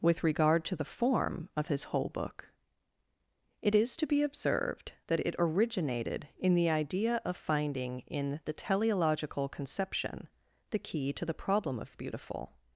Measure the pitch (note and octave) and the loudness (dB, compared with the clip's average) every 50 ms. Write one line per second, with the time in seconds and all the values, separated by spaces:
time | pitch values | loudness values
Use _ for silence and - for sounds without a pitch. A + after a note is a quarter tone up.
0 | - E3+ E3+ - - D#3+ D3+ - D#3 D3+ D#3+ E3 E3 - F#3 - - - - - | 4 4 2 4 2 0 4 4 4 4 4 4 2 -2 -4 -4 -6 -8 -4 -2
1 | A#3 C4 B3+ D#3 - - - - D#3 - _ D3+ D3 - D3 C#3+ - - - C3+ | 0 2 2 2 2 0 -2 -6 -8 -4 _ -4 -2 0 -2 -4 -2 -2 -2 -2
2 | C#3 - - - - - - - - - _ _ _ _ _ _ _ _ _ _ | -2 -2 -4 -4 -6 -6 -8 -14 -20 -20 _ _ _ _ _ _ _ _ _ _
3 | _ _ _ _ _ _ _ _ _ _ _ _ - G#3 G3+ G#3 A3+ B3 - - | _ _ _ _ _ _ _ _ _ _ _ _ 0 4 4 4 4 4 0 -2
4 | D#4 - D4 C#4+ D4 C#4+ - - - - - - - - - - - - - _ | 0 2 2 2 2 0 -2 -2 0 0 2 2 0 -2 -4 -6 -10 -16 -16 _
5 | _ - E3 D#3 - - - - F3 E3 D#3 F#3 A3+ A3+ - F#3 D#3+ C#3 B2 A#2+ | _ -2 0 0 0 -2 0 2 0 2 4 2 0 2 0 -2 -2 0 0 -2
6 | - - - - - - _ - - F#3 F3 F3 E3+ E3 D#3+ D#3 D3+ D3 - G3 | -2 -2 -4 -4 -6 -10 _ 0 2 4 4 6 4 4 2 2 0 0 -2 0
7 | G#3+ A3+ A#3+ - - F3+ F3+ - - - D#3 D3+ D3+ D3 C#3 B2+ B2+ B2 B2+ B2+ | 0 0 0 0 -2 -4 -6 -4 -2 0 0 2 2 0 -2 -2 -2 -4 -4 -6
8 | - - - D3 C#3 C#3 C#3 D#3+ _ - D3+ - - - G3 G3 A3 A3+ G#3+ F#3 | -8 -6 -4 -2 -2 -2 -4 -4 _ -6 -6 -6 -2 0 0 2 2 2 2 2
9 | E3+ D#3 D#3 - D#3 D3 - C#3+ C#3 C#3+ - - C#3 - - - F#3+ - - - | 2 2 2 0 -2 -4 -2 -2 -4 -2 -4 -8 -8 -4 -2 -4 -4 -2 -2 -4
10 | - - - - - - _ _ _ _ _ _ _ _ - G#3 - - - D3+ | -4 -4 -6 -8 -12 -14 _ _ _ _ _ _ _ _ -6 -4 -4 -4 -4 -2
11 | C3+ C#3 C#3 - E3+ D#3 D#3+ - - - G3 G#3+ G3 C#3+ C3 A2+ - - - - | -2 -2 -2 -2 -4 -4 -4 -4 -2 0 0 0 0 -2 -4 -4 -6 -10 -10 -10
12 | - C3+ - - - - - - A#1 - - - _ _ _ | -8 -8 -8 -8 -8 -8 -8 -8 -8 -10 -14 -20 _ _ _